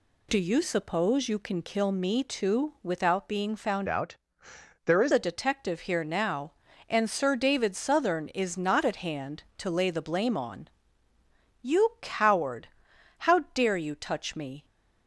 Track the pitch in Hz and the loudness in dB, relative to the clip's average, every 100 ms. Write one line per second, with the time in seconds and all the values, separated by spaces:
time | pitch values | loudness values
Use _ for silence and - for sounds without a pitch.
0 | _ _ _ 214 170 254 349 208 - 170 | _ _ _ 0 2 0 0 -4 -2 0
1 | 175 277 247 208 - 180 - 202 202 190 | 2 2 0 -4 -2 -6 -4 -2 0 0
2 | 180 233 269 - 190 226 302 _ 175 180 | 0 0 -2 -2 0 0 -2 _ -6 0
3 | 180 185 - 208 208 214 220 196 190 82 | 2 2 -2 -4 -4 -4 -2 -2 -2 -2
4 | 170 - _ _ - - - _ - 170 | -4 -10 _ _ -20 -20 -20 _ 2 4
5 | 269 262 180 - 262 277 - 165 - 170 | 6 2 0 -2 -2 -2 -4 -6 -2 -2
6 | 156 175 214 143 143 _ _ - - 226 | -2 -2 -2 -4 -8 _ _ -20 -2 0
7 | 226 - 277 262 262 277 220 190 - 302 | 0 0 0 2 2 2 0 -2 2 2
8 | 247 160 151 - 185 185 180 240 302 - | 2 -2 -4 -4 -4 -2 0 2 2 -2
9 | 175 147 139 151 - - 196 170 185 165 | -6 -6 -8 -10 -14 -8 -4 0 0 -2
10 | 151 175 240 180 120 104 156 _ _ _ | -4 -2 0 -2 -4 -10 -16 _ _ _
11 | _ _ _ _ _ _ 247 339 453 - | _ _ _ _ _ _ -2 2 2 0
12 | - - 214 190 139 120 - _ _ _ | -14 2 4 4 0 -8 -14 _ _ _
13 | _ _ - 349 285 - 233 185 151 147 | _ _ 4 4 2 0 2 2 -2 -6
14 | - 156 - 156 139 139 _ _ _ _ | -6 -6 -6 -8 -10 -12 _ _ _ _